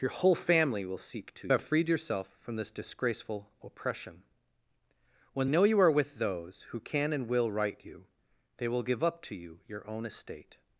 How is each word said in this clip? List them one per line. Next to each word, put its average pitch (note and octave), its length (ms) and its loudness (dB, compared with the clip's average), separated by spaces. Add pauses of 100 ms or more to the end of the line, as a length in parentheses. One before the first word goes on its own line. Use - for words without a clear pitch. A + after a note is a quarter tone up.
Your B2+ 80 0
whole F#3 240 4
family D#3 500 2
will F#2 140 -4
seek - 380 -10
to - 140 -12
have B2+ 120 4
freed D#3+ 260 2
yourself A2+ 520 -2
from A#2 160 -8
this G#2+ 160 -4
disgraceful G#2+ 800 -4 (100)
oppression. F#2 640 -8 (1080)
When C3+ 140 0
know E3 160 4
you G#3+ 160 4
are F3 100 8
with C#3+ 280 0
those F#2 500 -2
who A#2 100 -6
can D3 340 -2
and C3 140 -2
will A#2+ 240 2
right G#2 320 0
you, E2 240 -16 (520)
they A#2+ 100 -2
will A#2+ 160 0
give A#2+ 180 0
up E3 200 0
to - 120 -8
you E2+ 320 -12
your G#2 220 -10
own A2+ 180 -4
estate. - 520 -12 (200)